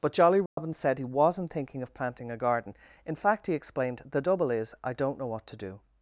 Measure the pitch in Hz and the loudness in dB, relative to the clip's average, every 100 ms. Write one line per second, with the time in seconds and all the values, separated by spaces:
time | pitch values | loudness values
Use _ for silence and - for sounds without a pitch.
0 | 147 - 170 196 185 - 160 156 143 131 | 0 6 8 6 2 -4 -6 -2 0 0
1 | 127 131 156 175 170 160 131 135 123 - | -2 4 4 2 -6 -6 -6 -8 -10 -6
2 | 127 120 120 117 123 120 101 - - - | -6 -6 -10 -2 2 2 -2 -16 -20 -14
3 | - 160 202 214 - 151 - - 127 123 | -8 0 2 2 0 -2 -2 -2 -2 -4
4 | 143 143 175 185 147 117 110 - 127 123 | -4 -2 0 2 2 0 -4 -6 -8 -2
5 | 135 135 127 110 - 107 98 101 _ _ | -2 -2 -6 -6 -10 -10 -10 -10 _ _